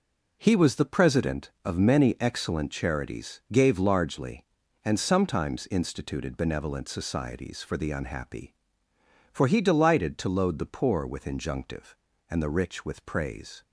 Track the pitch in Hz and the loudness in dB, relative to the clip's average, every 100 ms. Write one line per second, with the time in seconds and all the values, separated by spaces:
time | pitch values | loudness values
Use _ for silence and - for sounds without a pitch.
0 | _ _ _ _ 202 220 156 - 143 - | _ _ _ _ 4 6 6 4 0 4
1 | 175 131 69 69 - _ 101 87 104 143 | 4 4 0 -4 -8 _ -4 2 4 6
2 | 131 - 120 - - 80 71 - 90 76 | 4 4 -2 -2 -4 -2 -2 -2 -2 -2
3 | 65 58 - - _ 120 135 92 98 95 | -4 -10 -12 -20 _ 4 4 4 2 2
4 | 80 - 62 58 _ _ _ _ 107 104 | 0 -6 -12 -12 _ _ _ _ -2 -2
5 | - 185 196 95 76 65 - 95 82 - | 2 2 2 0 -2 -6 -4 -4 -2 -8
6 | - 76 65 64 82 76 73 69 - - | -8 -8 -8 -4 -2 -2 -4 -6 -8 -10
7 | - 78 62 62 - - - 82 78 71 | -8 -8 -8 -10 -12 -14 -8 -4 -4 -4
8 | 65 67 62 57 62 _ _ _ _ _ | -8 -10 -10 -14 -14 _ _ _ _ _
9 | _ _ _ - 135 220 190 156 160 160 | _ _ _ 0 2 4 4 4 4 4
10 | 80 69 104 92 92 76 - - 135 90 | 0 -4 -2 0 0 0 -6 -2 0 0
11 | 67 65 - 69 80 67 - - - _ | -2 -8 -6 -6 -4 -6 -8 -14 -16 _
12 | _ _ _ 82 76 78 90 - 76 - | _ _ _ -2 0 0 -2 -6 -10 -10
13 | - - 71 52 - - _ | -6 -4 -4 -8 -16 -20 _